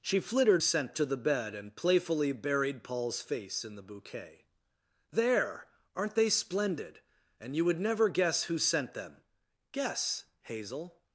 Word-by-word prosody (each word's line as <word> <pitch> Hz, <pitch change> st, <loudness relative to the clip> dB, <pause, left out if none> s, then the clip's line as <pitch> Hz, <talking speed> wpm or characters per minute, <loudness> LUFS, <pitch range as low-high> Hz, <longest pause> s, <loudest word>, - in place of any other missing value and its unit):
She 195 Hz, -, +1 dB
flittered 210 Hz, -5 st, +4 dB
sent 155 Hz, -5 st, +2 dB
to 155 Hz, -, +1 dB
the 135 Hz, -1 st, -2 dB
bed 120 Hz, -5 st, -1 dB
and 105 Hz, 0 st, -12 dB
playfully 165 Hz, -5 st, +2 dB
buried 140 Hz, 0 st, -1 dB
Paul's 120 Hz, -1 st, -3 dB
face 100 Hz, 0 st, -5 dB
in 110 Hz, -2 st, -12 dB
the 100 Hz, -, -14 dB
bouquet. 100 Hz, +1 st, -14 dB, 0.7 s
"There! 240 Hz, +3 st, +1 dB, 0.3 s
Aren't 215 Hz, +1 st, -3 dB
they 225 Hz, 0 st, +5 dB
splendid? 195 Hz, -3 st, 0 dB, 0.4 s
And 125 Hz, +6 st, -9 dB
you 165 Hz, -, +3 dB
would 175 Hz, 0 st, +2 dB
never 220 Hz, +1 st, +3 dB
guess 180 Hz, -4 st, +2 dB
who 165 Hz, -1 st, -2 dB
sent 155 Hz, -4 st, +2 dB
them. -, -, -11 dB, 0.5 s
Guess, -, -, -2 dB, 0.2 s
Hazel." 140 Hz, -, -9 dB
155 Hz, 150 wpm, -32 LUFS, 125-185 Hz, 0.7 s, they